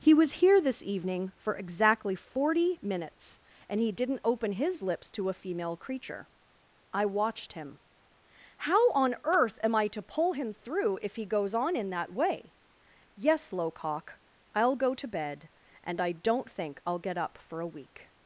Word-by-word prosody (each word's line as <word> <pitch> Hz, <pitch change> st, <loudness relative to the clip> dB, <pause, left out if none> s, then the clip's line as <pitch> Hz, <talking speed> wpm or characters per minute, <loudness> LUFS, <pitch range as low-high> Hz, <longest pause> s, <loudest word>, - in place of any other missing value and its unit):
He 310 Hz, 0 st, +10 dB
was 315 Hz, 0 st, +5 dB
here 390 Hz, +2 st, +10 dB
this 265 Hz, -9 st, +2 dB
evening 185 Hz, -1 st, -3 dB
for 215 Hz, -, -2 dB
exactly 200 Hz, +2 st, +3 dB
forty 325 Hz, -, +1 dB
minutes, 180 Hz, -6 st, -5 dB, 0.3 s
and 205 Hz, -, -1 dB
he 225 Hz, -1 st, +2 dB
didn't 250 Hz, +5 st, -2 dB
open 230 Hz, -3 st, +1 dB
his 315 Hz, -, -1 dB
lips 180 Hz, -3 st, -3 dB
to 195 Hz, -3 st, -2 dB
a -, -, -1 dB
female 175 Hz, -2 st, -6 dB
creature. 260 Hz, +6 st, -9 dB, 0.6 s
I 200 Hz, +1 st, +1 dB
watched 210 Hz, +2 st, -1 dB
him. -, -, -12 dB, 0.8 s
How 435 Hz, +7 st, +5 dB
on 265 Hz, -2 st, +4 dB
earth 315 Hz, -, +4 dB
am 220 Hz, 0 st, +2 dB
I 215 Hz, -1 st, +4 dB
to 210 Hz, +1 st, -5 dB
pull 325 Hz, -, 0 dB
him 265 Hz, -9 st, -4 dB
through 390 Hz, -, -1 dB
if 205 Hz, +2 st, -6 dB
he 220 Hz, -, -4 dB
goes 200 Hz, 0 st, 0 dB
on 255 Hz, +10 st, +1 dB
in 195 Hz, -4 st, -2 dB
that 175 Hz, -1 st, -3 dB
way? 335 Hz, +8 st, -1 dB, 0.6 s
Yes, 315 Hz, +1 st, +2 dB
Locock, 160 Hz, -3 st, -4 dB, 0.4 s
I'll 240 Hz, +5 st, +4 dB
go 260 Hz, 0 st, +1 dB
to 275 Hz, +1 st, -4 dB
bed, 155 Hz, -5 st, -6 dB, 0.3 s
and 175 Hz, +1 st, -3 dB
I 175 Hz, -1 st, 0 dB
don't 225 Hz, +9 st, 0 dB
think 155 Hz, -7 st, -8 dB
I'll 175 Hz, 0 st, -1 dB
get 180 Hz, 0 st, -4 dB
up -, -, -4 dB
for 165 Hz, 0 st, -10 dB
a 170 Hz, -, -4 dB
week." 150 Hz, -5 st, -16 dB
215 Hz, 180 wpm, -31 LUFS, 180-270 Hz, 0.8 s, He